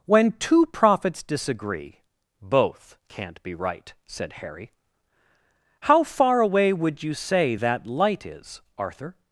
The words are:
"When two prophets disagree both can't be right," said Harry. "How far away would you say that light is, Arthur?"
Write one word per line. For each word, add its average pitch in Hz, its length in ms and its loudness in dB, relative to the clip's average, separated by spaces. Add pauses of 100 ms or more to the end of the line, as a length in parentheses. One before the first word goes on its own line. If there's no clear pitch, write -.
"When 220 280 4
two 330 320 4
prophets - 580 2
disagree 101 760 -6 (400)
both 104 560 0 (100)
can't 90 360 -14
be 90 100 -10
right," 87 400 -8 (120)
said - 280 -10
Harry. 120 380 -14 (1080)
"How 311 220 4
far 254 360 2
away 196 340 2
would 160 300 -4
you 156 100 -6
say 151 420 -2
that 117 320 -2
light 175 400 -4
is, - 360 -18 (160)
Arthur?" 127 380 -10 (160)